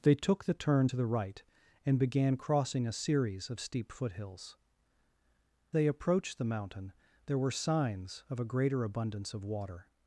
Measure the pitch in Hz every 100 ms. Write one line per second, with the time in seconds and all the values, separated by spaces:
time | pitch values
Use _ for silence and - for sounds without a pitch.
0 | 147 143 - 196 - 170 - 139 131 123
1 | 117 117 98 - _ _ _ _ - 135
2 | 127 135 135 131 - 147 131 131 117 -
3 | - 147 117 95 - 117 - 127 113 -
4 | 123 87 98 95 - - _ _ _ _
5 | _ _ _ _ _ _ _ 160 151 139
6 | - 185 - - 117 113 98 101 95 -
7 | _ _ - 139 131 - - 160 131 98
8 | 92 - _ 123 117 127 135 131 110 110
9 | 110 104 101 107 101 104 95 87 - _